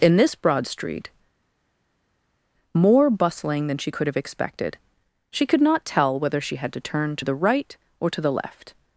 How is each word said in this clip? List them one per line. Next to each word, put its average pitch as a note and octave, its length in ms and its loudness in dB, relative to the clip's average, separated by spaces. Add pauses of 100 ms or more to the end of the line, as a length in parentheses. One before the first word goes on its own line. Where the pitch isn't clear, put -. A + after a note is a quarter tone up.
In E3+ 160 6
this C#4 160 4
broad C#3 320 0
street, - 460 -10 (1600)
more A#3 360 6
bustling D3+ 580 -2
than C#3 100 -2
she C#3+ 140 -6
could D3 160 -4
have C#3+ 100 -4
expected, - 640 -6 (540)
she - 160 -2
could D4 120 2
not D#4 240 2
tell C3+ 360 0
whether D3 200 -2
she - 180 -8
had C3+ 160 -6
to B2+ 60 -10
turn D3+ 360 -4
to - 100 -10
the C3+ 100 -2
right G#3 440 -2 (240)
or E3+ 100 -2
to - 100 -8
the D3 120 0
left. - 420 -10 (220)